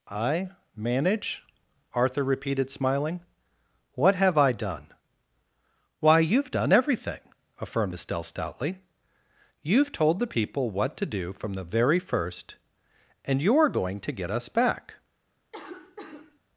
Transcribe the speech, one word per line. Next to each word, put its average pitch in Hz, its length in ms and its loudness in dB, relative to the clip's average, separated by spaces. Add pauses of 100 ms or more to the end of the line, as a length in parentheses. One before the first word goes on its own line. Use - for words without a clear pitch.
"I 139 420 -2 (260)
manage?" 131 680 -2 (500)
Arthur 127 300 2
repeated, 135 480 0
smiling. 143 500 0 (720)
"What 175 240 4
have 180 200 4
I 143 160 6
done?" 92 400 -4 (1080)
"Why, 156 200 6
you've 180 300 2
done 117 240 2
everything," 240 460 0 (400)
affirmed 101 360 -2
Estelle 87 300 -6
stoutly. 135 600 -6 (760)
"You've 247 300 2
told 165 300 2
the 233 60 0
people 117 440 -2
what 101 280 -2
to 196 80 -2
do 98 260 -4
from 98 220 -6
the 95 100 -6
very 120 340 2
first, - 560 -4 (680)
and 139 180 0
you're 269 260 4
going 98 300 -2
to 135 160 -6
get 90 160 -4
us 120 160 -4
back." - 520 -2 (1600)